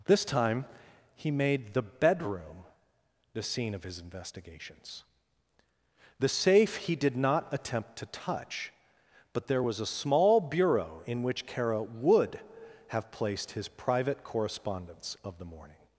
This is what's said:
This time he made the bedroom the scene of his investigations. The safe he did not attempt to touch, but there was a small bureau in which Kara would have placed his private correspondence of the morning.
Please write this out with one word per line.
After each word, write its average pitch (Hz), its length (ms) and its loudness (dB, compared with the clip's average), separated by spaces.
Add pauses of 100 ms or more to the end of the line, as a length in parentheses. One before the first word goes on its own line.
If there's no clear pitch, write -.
This 196 200 4
time 123 400 2 (500)
he - 160 -2
made 139 420 0
the 131 80 2
bedroom 98 800 0 (720)
the 110 100 -4
scene 117 300 -2
of 95 100 -8
his 90 160 -10
investigations. 87 1040 -14 (1160)
The 131 100 2
safe 196 480 6
he - 180 -2
did 139 200 2
not 135 360 2
attempt - 460 -4
to - 100 -10
touch, - 680 -8 (600)
but - 140 -4
there 127 160 2
was 113 180 0
a 107 60 -2
small 180 540 4
bureau 139 680 2
in 120 160 -4
which 123 240 -2
Kara 113 360 -2
would 120 580 2 (480)
have - 240 -4
placed 101 400 -4
his 104 160 -8
private 127 560 -2
correspondence 92 1000 -6
of 92 140 -10
the 87 80 -12
morning. 78 300 -16 (220)